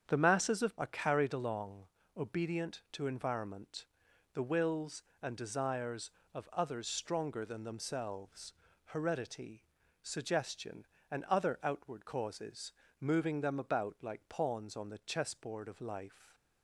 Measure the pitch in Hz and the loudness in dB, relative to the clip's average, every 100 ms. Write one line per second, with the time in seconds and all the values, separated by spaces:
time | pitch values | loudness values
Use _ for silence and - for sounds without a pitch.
0 | - 143 160 190 - 208 233 - - - | 2 6 8 8 4 2 2 0 -4 0
1 | 156 147 143 135 120 107 101 101 95 _ | 4 6 4 2 0 0 -4 -10 -18 _
2 | _ - 120 180 165 170 165 - _ - | _ -6 -2 0 0 0 -2 -6 _ -4
3 | 139 127 135 120 104 98 - - - _ | -2 0 0 0 -2 -8 -10 -14 -14 _
4 | _ _ _ - 127 165 165 160 151 - | _ _ _ -4 2 4 4 2 -4 -10
5 | _ _ 135 117 113 123 135 127 120 117 | _ _ -6 -4 -4 0 0 0 -2 -4
6 | - _ _ 139 - - 165 123 - - | -10 _ _ -10 -4 -2 0 0 0 -2
7 | - 165 156 120 107 113 110 110 - 135 | 2 2 2 0 -2 -4 -4 -4 -2 -2
8 | 110 98 98 - - _ _ _ - 156 | -2 -4 -8 -14 -16 _ _ _ -6 0
9 | 160 151 110 - 120 110 _ _ _ _ | 2 0 -2 -8 -10 -12 _ _ _ _
10 | - 160 131 170 131 - - - - _ | -6 -6 2 2 2 -8 -10 -10 -16 _
11 | _ 143 - 190 180 - 151 143 - 110 | _ -6 4 4 4 2 0 -2 -6 -12
12 | - 135 107 - 113 - - _ _ _ | -4 -2 -2 -4 -10 -10 -12 _ _ _
13 | 135 165 160 151 143 139 123 127 104 - | 2 4 4 2 0 0 2 2 2 -4
14 | 120 107 _ - 147 113 107 113 104 110 | -8 -8 _ 0 0 0 -4 -8 -8 -8
15 | - 165 143 - 120 110 107 101 120 101 | -4 -2 -2 -4 -8 -8 -8 -8 -6 -6
16 | 98 - - _ _ _ | -8 -16 -20 _ _ _